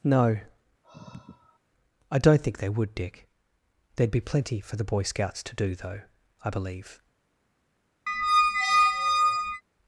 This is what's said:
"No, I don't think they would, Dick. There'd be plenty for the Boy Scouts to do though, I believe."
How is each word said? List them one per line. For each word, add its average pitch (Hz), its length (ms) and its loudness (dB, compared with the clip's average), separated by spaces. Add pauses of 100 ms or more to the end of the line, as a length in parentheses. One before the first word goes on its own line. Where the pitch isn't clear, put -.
"No, 123 360 2 (1700)
I 143 80 0
don't 151 240 6
think 113 160 -4
they 98 100 -4
would, 107 260 -2
Dick. - 340 -10 (680)
There'd 117 160 0
be 117 100 0
plenty 123 400 -2
for - 160 -12
the 104 80 -4
Boy 101 180 -2
Scouts - 420 -4
to - 100 -14
do 98 200 -2
though, 95 280 -12 (400)
I 107 80 -4
believe." 92 500 -8 (2750)